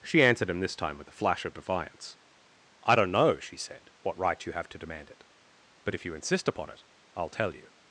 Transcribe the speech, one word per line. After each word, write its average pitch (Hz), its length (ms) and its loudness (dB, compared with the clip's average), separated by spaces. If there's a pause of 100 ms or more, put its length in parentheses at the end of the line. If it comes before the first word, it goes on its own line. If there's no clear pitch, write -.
She 156 200 6
answered 117 260 6
him 87 100 -2
this 92 160 -2
time 76 220 -4
with 73 100 -16
a - 100 -20
flash 95 280 0
of 82 80 -8
defiance. - 640 -6 (680)
"I 117 120 6
don't 98 160 4
know," 113 280 4
she - 180 -14
said, - 340 -14 (100)
"what 92 160 -4
right 87 260 0
you 85 100 -8
have 82 160 -6
to - 100 -16
demand 80 320 -12
it. - 140 -20 (580)
But 98 100 -2
if 87 120 -10
you 85 100 -6
insist 180 320 -2
upon 80 240 -6
it, - 120 -20 (320)
I'll 85 140 -4
tell 101 240 -2
you. - 160 -20 (200)